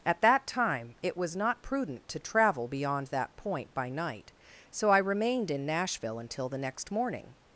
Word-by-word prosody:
At 170 +2 +2
that 240 +5 +7
time 120 - 0
it 180 - -2
was 175 -1 -3
not 225 +5 0
prudent 270 -1 -4
to 155 - -5
travel 200 - +4
beyond 140 +1 -2
that 135 -2 -3
point 195 -3 -5
by 130 -2 -3
night, 135 - -6 0.4
so 215 - +1
I 195 - +10
remained 205 +1 +1
in 140 -1 -2
Nashville 155 -8 -1
until 125 +3 -6
the 135 - -5
next 135 +7 -6
morning. 235 +4 -3
170 Hz, 185 wpm, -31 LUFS, 135-210 Hz, 0.4 s, I